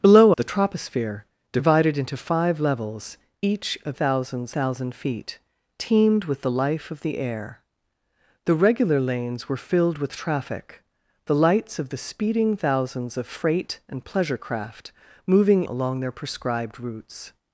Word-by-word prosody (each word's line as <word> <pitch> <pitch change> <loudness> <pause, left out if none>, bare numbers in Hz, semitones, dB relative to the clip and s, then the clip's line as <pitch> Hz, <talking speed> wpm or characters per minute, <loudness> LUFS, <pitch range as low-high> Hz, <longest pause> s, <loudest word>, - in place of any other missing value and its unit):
Below 215 +2 +11
the - - +3
troposphere, 135 - -2 0.3
divided 155 +3 +4
into 135 -1 -3
five 165 +4 0
levels, 110 -8 -3 0.2
each 200 0 -1
of 145 -3 -6
thousands 130 -2 -2
thousand 130 -3 -3
feet, 125 -2 -6 0.4
teemed 215 -2 +4
with 140 -3 -3
the 130 - -1
life 140 +6 -1
of 155 -2 -10
the 155 -3 -3
air. 115 -5 -6 0.8
The 170 - +4
regular 200 - +4
lanes 120 -2 -3
were 135 - -2
filled 170 +1 +1
with 140 -2 -5
traffic, 145 -5 -5 0.4
the 150 - +2
lights 175 +7 +3
of 140 -4 -5
the 135 - -6
speeding 220 - 0
thousands 130 - -2
of 125 - -4
freight 165 +2 -2
and 130 -2 -9
pleasure 160 - -2
craft 110 -2 -8 0.3
moving 195 -1 +6
along 130 -2 -3
their 130 -1 -3
prescribed 120 -3 -5
routes. 115 -3 -10
140 Hz, 145 wpm, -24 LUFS, 125-175 Hz, 0.8 s, Below